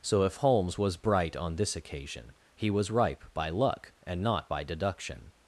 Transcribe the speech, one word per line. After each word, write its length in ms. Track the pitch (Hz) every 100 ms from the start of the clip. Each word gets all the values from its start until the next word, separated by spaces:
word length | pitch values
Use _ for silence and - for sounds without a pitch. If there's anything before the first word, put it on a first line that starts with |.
So 220 | - 104
if 140 | 95 -
Holmes 400 | 139 117 90 87
was 200 | 101 87
bright 380 | 110 98 82
on 200 | 69 85
this 200 | 82 101
occasion, 560 | 82 - 73 71 - 58 - _
he 140 | _ 107
was 220 | 101 104
ripe 320 | 110 101 69 -
by 160 | 78 80
luck 440 | 90 131 - - _
and 180 | - 90
not 280 | 107 92 -
by 160 | 73
deduction. 680 | 73 80 95 92 - 62 53 _